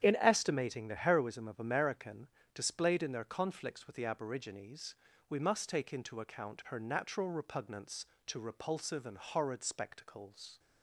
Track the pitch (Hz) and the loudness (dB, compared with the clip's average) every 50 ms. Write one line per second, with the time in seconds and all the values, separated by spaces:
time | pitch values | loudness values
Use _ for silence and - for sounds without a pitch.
0 | - 104 220 - - 226 214 - - - 151 135 127 117 - 123 110 110 104 95 | 8 8 8 10 8 8 8 8 4 2 2 2 0 0 -2 -4 -6 -6 -6 2
1 | - 170 180 160 127 117 104 123 113 107 104 - 113 113 123 139 151 143 127 _ | 6 6 6 6 6 2 -2 -6 -8 -8 -6 -6 -2 2 2 4 4 2 0 _
2 | - 110 104 104 123 - _ _ _ _ _ - 127 - - - 165 175 175 175 | -8 -12 -12 -12 -14 -16 _ _ _ _ _ -2 -2 -2 2 4 4 4 6 4
3 | 165 143 127 113 110 _ - - 185 190 - - - 127 - - - - - - | 2 0 -2 -4 -4 _ 0 0 0 0 0 -2 -6 -6 -6 -6 -16 -12 -6 -2
4 | 120 113 110 - 113 107 123 139 123 110 98 101 98 104 135 160 - - - _ | -2 -2 -2 -2 -4 -4 -4 -4 -4 -6 -10 -10 -12 -12 -12 -10 -10 -12 -12 _
5 | _ - _ _ _ _ 147 143 147 185 214 - - - - 156 127 - 147 131 | _ -20 _ _ _ _ -2 2 2 2 2 2 -2 0 0 -2 -2 -2 -6 -6
6 | 117 - 123 113 110 - - - 107 104 107 - - - 135 117 110 117 139 - | -6 -6 -8 -8 -8 -8 -6 -8 -6 -6 -8 -10 -8 -6 -6 -4 -2 0 0 0
7 | - - - 214 190 185 170 156 143 - - 147 107 104 107 104 101 - - - | -2 -2 -2 -2 -2 0 -2 -4 -6 -4 -6 -6 -4 -4 -8 -8 -8 -8 -10 -10
8 | - _ _ _ _ - - 127 110 113 110 _ - 156 160 156 - - 170 147 | -10 _ _ _ _ -8 -8 -6 -6 -6 -8 _ -2 -2 -2 -2 -2 -4 -4 -4
9 | 123 120 101 92 - - - 165 147 135 127 - - - - - 107 - - - | -6 -8 -10 -10 -12 -2 0 2 2 2 0 -2 -4 -6 -2 -2 -6 -6 -6 -18
10 | - - - 107 101 98 104 - - - - - _ _ _ _ | -18 -14 -14 -12 -14 -14 -14 -16 -16 -16 -16 -20 _ _ _ _